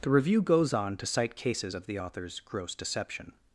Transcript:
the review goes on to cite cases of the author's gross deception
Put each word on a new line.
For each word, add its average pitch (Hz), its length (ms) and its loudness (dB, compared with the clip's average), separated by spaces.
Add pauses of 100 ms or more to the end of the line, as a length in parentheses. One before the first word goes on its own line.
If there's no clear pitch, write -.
the - 80 0
review 143 320 6
goes 165 320 4
on 101 240 0
to 98 100 -8
cite 117 300 -2
cases 104 400 -4
of 95 140 -8
the 101 100 -4
author's 90 460 -8
gross 92 340 -8
deception - 560 -8 (220)